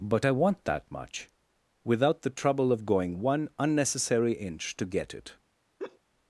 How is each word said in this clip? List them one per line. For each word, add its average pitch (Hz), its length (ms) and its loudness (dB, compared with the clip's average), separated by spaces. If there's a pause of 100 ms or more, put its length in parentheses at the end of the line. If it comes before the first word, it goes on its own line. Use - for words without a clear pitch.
But 104 220 2
I 135 80 4
want 170 320 0
that - 260 -4
much - 380 -12 (560)
without 123 380 2
the 135 80 -2
trouble 135 420 2
of 110 140 0
going 90 340 2
one 143 380 0
unnecessary 135 760 0
inch 87 460 -8
to 110 80 -4
get 90 280 -4
it. - 200 -16 (960)